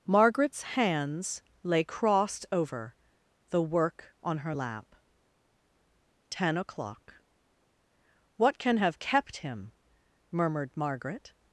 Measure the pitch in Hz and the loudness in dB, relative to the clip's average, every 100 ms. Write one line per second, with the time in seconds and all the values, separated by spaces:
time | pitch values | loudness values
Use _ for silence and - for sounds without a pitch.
0 | - 202 226 226 285 - - - 214 156 | 4 6 6 4 0 -2 -6 0 2 0
1 | 143 156 190 - _ _ 175 165 165 - | -2 -6 -8 -10 _ _ 0 0 0 0
2 | 220 196 202 - - 185 151 123 113 _ | 4 4 2 -4 -4 -2 -2 -6 -10 _
3 | _ _ _ _ _ 180 165 170 160 - | _ _ _ _ _ -2 2 2 0 -2
4 | - _ 175 160 156 147 123 110 - _ | -20 _ -6 -4 -4 -6 -6 -8 -14 _
5 | _ _ _ _ _ _ _ _ _ _ | _ _ _ _ _ _ _ _ _ _
6 | _ _ _ - 175 160 196 - 110 104 | _ _ _ -2 0 0 -6 -8 -10 -10
7 | - - _ _ _ _ _ _ _ _ | -20 -20 _ _ _ _ _ _ _ _
8 | _ _ _ - 240 - 254 233 190 - | _ _ _ 2 2 4 0 4 2 0
9 | - 277 - - 143 110 101 _ _ _ | 0 0 0 -10 -8 -8 -12 _ _ _
10 | _ _ _ 170 170 151 135 156 147 131 | _ _ _ 0 0 0 -4 -4 -4 -4
11 | 131 220 - _ _ | -8 -10 -14 _ _